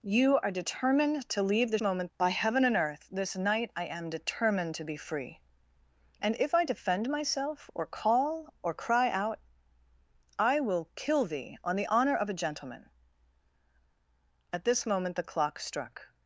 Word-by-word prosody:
"You 255 +7 +5
are - - -1
determined 265 - +1
to 200 - +1
leave 215 +5 +3
the 220 - +2
moment?" 185 -4 -1
"By 180 0 +3
Heaven 220 +7 +3
and 245 -3 +4
earth! 150 -5 0
This 190 0 -3
night 210 +4 +1
I 175 - -2
am 170 +1 -7
determined 175 +1 -1
to 160 - -7
be 155 -1 -6
free." 140 - -8 0.8
"And 215 +2 +2
if 300 - 0
I 345 0 +6
defend 225 - -1
myself, 295 0 -2
or 165 - -3
call, 290 - 0
or 170 -1 -1
cry 240 +7 +2
out?" 210 +3 -2 1.0
"I 255 +8 +4
will 180 - -1
kill 295 -5 +1
thee, 150 -6 -8
on 180 +2 -1
the 200 - -1
honor 250 +6 +4
of 205 0 -1
a 180 -4 -5
gentleman." 145 -6 -6 1.7
At 175 - -5
this 240 0 +3
moment 185 -4 -1
the 175 - -3
clock 150 -2 -1
struck. - - -8
205 Hz, 165 wpm, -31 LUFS, 175-255 Hz, 1.7 s, I